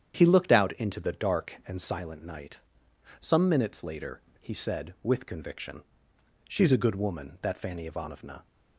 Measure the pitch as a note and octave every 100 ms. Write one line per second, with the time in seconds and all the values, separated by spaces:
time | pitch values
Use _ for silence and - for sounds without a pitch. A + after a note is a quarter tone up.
0 | _ - E3+ F3+ - A2+ G2 - G#2+ -
1 | F2 E2+ G#2 F2 - - - F#2 - F#2
2 | E2+ D2+ E2 D#2 C#2+ - _ _ _ _
3 | - - - D#3+ F#3 D#3 A2 - E2+ D#2
4 | C#2+ B1+ _ _ - G#2 - E2+ D#2 -
5 | A2 B2 - E2+ D2+ - - D2 _ _
6 | _ _ _ _ _ - F3 B2+ A#2+ F#2+
7 | G2+ D#2+ C#2 E2 G2 - F#2+ F2 E2 E2
8 | D2+ D2 C#2+ C#2 _ _ _